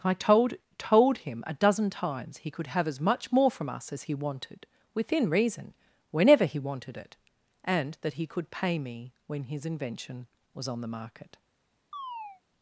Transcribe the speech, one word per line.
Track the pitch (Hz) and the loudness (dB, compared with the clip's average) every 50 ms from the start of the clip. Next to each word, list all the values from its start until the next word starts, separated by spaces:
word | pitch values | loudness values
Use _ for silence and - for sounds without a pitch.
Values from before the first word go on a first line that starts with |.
| - | 0
I | 190 185 | 0 -2
told | - - - 214 220 240 247 - - _ _ _ - | 0 6 6 6 6 6 2 -2 -8 _ _ _ -12
told | - - 220 220 247 269 262 - | 0 6 8 8 8 8 2 -2
him | - 139 117 117 - | -4 -8 -8 -8 -8
a | - 151 | -8 -2
dozen | - 202 202 196 208 214 196 | 4 4 4 4 4 -2 -2
times | - - - 160 139 127 120 - 131 | -2 -4 -4 -4 -4 -6 -8 -12 -14
he | - - 156 | -10 -10 -10
could | - - 156 | -6 -6 -8
have | 127 131 180 165 | -2 -2 -2 -2
as | 156 135 127 | -2 -2 0
much | 151 190 240 - - - | 0 0 0 0 -2 2
more | 247 262 269 262 | 4 4 4 4
from | - - 156 135 | 2 0 -8 -6
us | 123 123 - - 147 | -6 -10 -10 -10 -10
as | 139 - | -10 -6
he | - 147 | -6 -4
wanted, | 139 143 147 139 131 - - - - - _ _ _ _ _ _ | -4 -2 -4 -6 -6 -12 -14 -16 -20 -20 _ _ _ _ _ _
within | 220 220 - - 330 254 156 | -4 -2 0 0 0 2 2
reason, | 151 196 233 233 - - 131 - - _ _ _ _ _ _ _ | 4 2 2 2 -2 -6 -16 -16 -18 _ _ _ _ _ _ _
whenever | - 156 180 262 294 240 196 | 0 4 8 8 8 8 6
he | 143 - | 0 0
wanted | 147 131 139 139 127 - - 117 | -4 -4 -4 -6 -6 -10 -10 -12
it, | 110 - - - _ _ _ _ _ _ _ _ _ - | -12 -14 -14 -20 _ _ _ _ _ _ _ _ _ -4
and | - 190 170 131 143 160 _ | -2 0 0 0 -4 -8 _
that | - 156 - | -6 -6 -4
he | - 165 | -4 -8
could | 147 - 185 160 _ | -4 -4 -8 -8 _
pay | - - - 180 170 160 | -8 -4 -2 -2 -2 -2
me | 139 123 117 117 120 127 _ _ _ | -4 -6 -8 -10 -12 -16 _ _ _
when | - 151 143 135 | -8 -8 -8 -6
his | 113 151 143 131 | -8 -8 -8 -6
invention | 165 165 147 139 120 113 - - - 127 123 127 _ _ _ _ _ _ | -6 -6 -6 -6 -8 -8 -10 -12 -12 -12 -14 -14 _ _ _ _ _ _
was | 139 123 | -10 -8
on | 131 120 117 | -6 -6 -6
the | 120 | -8
market." | 113 113 113 113 117 _ - - - - _ _ _ _ _ _ _ _ _ _ _ - 1077 1077 1017 960 906 855 807 784 740 _ _ _ _ | -8 -8 -10 -12 -14 _ -20 -20 -20 -20 _ _ _ _ _ _ _ _ _ _ _ -16 -14 -12 -12 -12 -14 -14 -16 -18 _ _ _ _ _